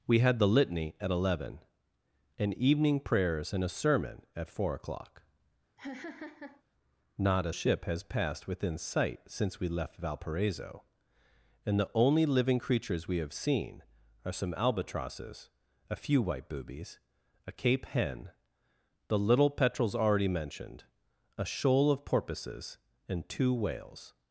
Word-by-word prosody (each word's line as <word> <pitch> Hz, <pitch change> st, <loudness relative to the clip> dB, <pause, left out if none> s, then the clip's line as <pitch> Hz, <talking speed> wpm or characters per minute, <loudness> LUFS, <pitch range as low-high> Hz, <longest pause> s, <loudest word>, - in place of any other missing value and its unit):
We 115 Hz, -1 st, +6 dB
had 125 Hz, -1 st, +5 dB
the 105 Hz, -, +6 dB
Litany 85 Hz, -, +3 dB
at 95 Hz, -2 st, -2 dB
eleven, 90 Hz, -1 st, -1 dB, 0.8 s
and 100 Hz, -2 st, -1 dB
evening 145 Hz, +3 st, +4 dB
prayers 85 Hz, -, 0 dB
and 95 Hz, -2 st, 0 dB
a 90 Hz, -, -1 dB
sermon 150 Hz, -, 0 dB
at -, -, -7 dB
four -, -, -2 dB
o'clock. -, -, -10 dB, 2.0 s
Not 95 Hz, -2 st, +2 dB
a 80 Hz, -, -2 dB
ship -, -, 0 dB
has 85 Hz, +3 st, -3 dB
passed -, -, -3 dB
within 80 Hz, -, -3 dB
sight 85 Hz, -, -1 dB
since 95 Hz, -3 st, -4 dB
we 90 Hz, -, -1 dB
left 85 Hz, -3 st, -5 dB
Valparaiso, 95 Hz, +4 st, -4 dB, 0.8 s
and 100 Hz, -1 st, +2 dB
the 100 Hz, -, 0 dB
only 145 Hz, +8 st, +6 dB
living 130 Hz, -3 st, +3 dB
creatures 105 Hz, -10 st, -1 dB
we 90 Hz, -2 st, 0 dB
have 75 Hz, -3 st, -5 dB
seen -, -, -2 dB, 0.4 s
are 90 Hz, -, -4 dB
some 90 Hz, -1 st, -4 dB
albatrosses, 120 Hz, +7 st, -3 dB, 0.4 s
a -, -, -3 dB
few 140 Hz, -3 st, +2 dB
white 90 Hz, -, -4 dB
boobies, -, -, -10 dB, 0.5 s
a -, -, -7 dB
cape 130 Hz, +1 st, +1 dB
hen, -, -, -3 dB, 0.8 s
the 105 Hz, -, +2 dB
little 120 Hz, +8 st, +5 dB
petrels 125 Hz, -5 st, +1 dB
already 105 Hz, -3 st, +3 dB
mentioned, 80 Hz, -6 st, -6 dB, 0.5 s
a -, -, -3 dB
shoal 135 Hz, +2 st, +3 dB
of 145 Hz, 0 st, +1 dB
porpoises, -, -, -3 dB, 0.3 s
and 85 Hz, -3 st, -5 dB
two 130 Hz, -2 st, +1 dB
whales. 115 Hz, -5 st, -5 dB
105 Hz, 140 wpm, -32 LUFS, 90-125 Hz, 2.0 s, We